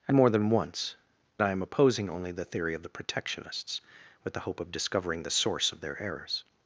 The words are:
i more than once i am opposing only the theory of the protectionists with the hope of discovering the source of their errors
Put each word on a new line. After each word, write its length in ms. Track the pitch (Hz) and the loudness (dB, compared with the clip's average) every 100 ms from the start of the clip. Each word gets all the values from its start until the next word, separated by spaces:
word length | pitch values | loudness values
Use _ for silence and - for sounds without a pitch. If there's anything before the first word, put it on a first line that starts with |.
| - | 6
i 60 | |
more 180 | 139 127 | 8 8
than 200 | 107 107 | 6 4
once 460 | 110 80 - - - _ _ _ - | 2 2 -6 -8 -10 _ _ _ 0
i 100 | 101 | 0
am 100 | 95 | 2
opposing 480 | 90 - 139 113 98 | -2 4 4 4 -4
only 220 | 85 90 | -4 -6
the 140 | 87 87 | -6 -6
theory 280 | 101 82 | -4 -2
of 100 | 80 | -4
the 60 | 82 | -8
protectionists 920 | - - - - - - - - - _ - - _ | -10 -6 -4 -4 -8 -8 -12 -8 -10 _ -20 -20 _
with 100 | 95 | -8
the 80 | - | -6
hope 180 | - 87 | -6 -6
of 120 | 87 | -6
discovering 520 | 85 - 101 87 82 | -6 -2 -2 -2 -6
the 60 | 80 | -2
source 420 | - 113 78 - | 0 0 0 -2
of 100 | 76 | -4
their 200 | 78 71 | -10 -6
errors 440 | 101 71 - - - _ | -8 -8 -8 -8 -8 _